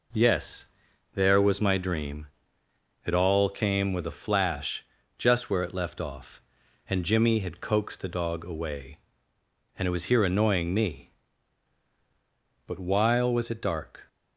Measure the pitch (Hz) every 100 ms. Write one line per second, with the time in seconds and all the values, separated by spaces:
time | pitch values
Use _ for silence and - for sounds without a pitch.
0 | _ 110 117 82 - - - _ _ _
1 | _ 98 95 98 101 98 104 95 92 82
2 | 73 73 73 _ _ _ _ _ _ _
3 | - 87 92 98 98 - 104 98 98 90
4 | 80 - - 101 92 73 71 - _ _
5 | _ _ 123 120 - 95 87 92 87 -
6 | 78 67 - - _ _ _ _ - 92
7 | 85 113 117 113 92 82 - 107 104 -
8 | 92 87 85 82 87 80 80 73 69 76
9 | _ _ _ _ _ _ _ - 95 90
10 | - 120 95 98 110 92 85 98 101 69
11 | - _ _ _ _ _ _ _ _ _
12 | _ _ _ _ _ _ - 85 90 98
13 | 113 120 123 120 113 110 101 80 - -
14 | - _ _